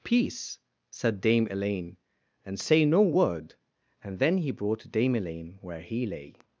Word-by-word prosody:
Peace, 240 +2 -1 0.3
said 110 -5 -2
Dame 115 +1 +4
Elaine, 95 -3 -4 0.5
and 95 0 -7
say 155 0 +5
no 165 +7 +5
word: 155 - +2 0.5
and 95 -2 -9
then 185 +4 +3
he 150 -6 -2
brought 110 -1 -4
Dame 125 +3 +2
Elaine 85 -3 -6
where 85 -4 -10
he 115 +9 -4
lay. 70 -9 -9
105 Hz, 155 wpm, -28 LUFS, 90-135 Hz, 0.5 s, say